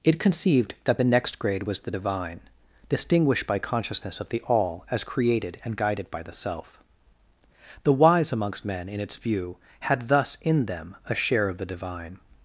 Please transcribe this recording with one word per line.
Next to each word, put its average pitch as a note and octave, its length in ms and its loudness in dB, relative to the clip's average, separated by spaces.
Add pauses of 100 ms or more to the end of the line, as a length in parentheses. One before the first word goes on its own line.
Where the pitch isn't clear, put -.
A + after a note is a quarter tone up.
It D#3+ 160 2
conceived D#3+ 540 4 (120)
that A#2+ 120 2
the B2+ 80 0
next B2 360 2
grade G2 280 -2
was G2 140 -2
the - 120 -8
divine, F#2+ 520 -4 (480)
distinguished D3 580 2
by G2+ 120 0
consciousness - 600 -4
of G2 80 -8
the A2+ 140 -4
all F#2 500 0
as A#2 140 -2
created A2+ 580 0
and A2+ 140 -6
guided G#2 340 -2
by E2 100 -8
the - 120 -12
self. - 500 -4 (1000)
The C#3+ 100 4
wise D#3+ 400 4
amongst G#2 320 -4
men F#2 240 -6
in G2+ 100 -8
its G2+ 160 -6
view F#2 420 -4 (240)
had B2 280 -2
thus C#3+ 320 2
in D#3 240 4
them F2 300 -8 (120)
a A#2 80 -2
share G#2+ 320 2
of F#2 100 -4
the G2 80 -6
divine. F2+ 540 -10 (240)